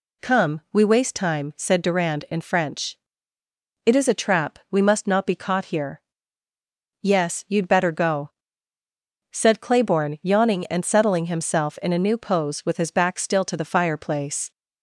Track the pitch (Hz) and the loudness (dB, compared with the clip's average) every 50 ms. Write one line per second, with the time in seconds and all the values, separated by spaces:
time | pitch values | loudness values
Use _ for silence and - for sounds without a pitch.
0 | _ _ _ _ - - 254 240 185 151 151 160 _ _ - 208 214 202 220 240 | _ _ _ _ -2 0 2 2 2 2 0 -6 _ _ 2 4 4 6 4 2
1 | 262 - - - 196 175 156 147 143 147 - - - - 190 180 170 180 170 180 | 2 -2 -4 -4 -2 -2 -2 -2 -4 -8 -8 -10 0 0 0 0 2 0 0 0
2 | 175 165 151 147 - _ 165 165 - - - 175 160 143 - - - - - _ | 0 0 -2 -4 -6 _ -8 -8 -4 -2 -2 -2 -2 -2 -6 -8 -10 -10 -10 _
3 | _ _ _ _ _ _ _ _ _ _ _ _ _ _ _ _ _ 226 233 277 | _ _ _ _ _ _ _ _ _ _ _ _ _ _ _ _ _ 2 2 4
4 | 269 262 220 - - - 190 170 147 139 _ - _ _ - 196 202 202 208 - | 2 2 -2 -2 0 0 0 0 0 -4 _ -14 _ _ 0 2 4 4 2 2
5 | - 208 190 196 - - 180 _ - - 190 190 190 - 175 156 143 139 143 - | 0 0 0 0 0 -2 -4 _ -4 -4 -4 -4 -4 -4 -6 -6 -6 -6 -10 -14
6 | _ _ _ _ _ _ _ _ _ _ _ _ _ _ _ _ _ _ _ _ | _ _ _ _ _ _ _ _ _ _ _ _ _ _ _ _ _ _ _ _
7 | - 190 196 190 175 175 - - - _ 196 208 185 - 190 185 180 175 160 - | 0 0 2 2 2 -2 -4 -10 -6 _ -2 -2 2 2 2 2 2 0 0 0
8 | 170 165 156 143 147 - _ _ _ _ _ _ _ _ _ _ _ _ _ _ | 0 0 0 -2 -6 -10 _ _ _ _ _ _ _ _ _ _ _ _ _ _
9 | _ _ _ _ _ _ - - - 226 220 - - - 247 247 247 208 175 156 | _ _ _ _ _ _ -10 2 2 2 2 2 0 0 2 2 2 2 0 0
10 | 151 147 151 - - 180 196 208 233 226 202 180 180 - 170 175 - - - 208 | 0 -4 -6 -6 -2 0 2 2 4 2 0 -2 -4 -4 -4 -4 -2 2 2 4
11 | 214 214 185 170 165 170 175 165 - - - 165 151 151 - - - 175 175 175 | 4 4 2 0 -2 -2 -4 -4 -4 -2 0 0 -2 -2 -6 -4 -2 -2 0 2
12 | 180 202 226 226 - - 202 165 151 147 147 - - 170 165 - 202 - _ 190 | 2 0 0 -2 -2 -2 0 0 0 -2 -6 -4 -4 -4 -2 -2 -4 -2 _ 0
13 | 175 180 - - - - 202 190 185 - - 160 156 - - 180 175 170 151 151 | 0 0 -2 -6 -6 -2 0 0 0 -2 -6 -6 -6 -2 0 0 0 0 -2 -4
14 | - - 151 147 143 147 - - - - _ _ _ _ _ _ | -4 -6 -4 -4 -4 -6 -6 -8 -8 -10 _ _ _ _ _ _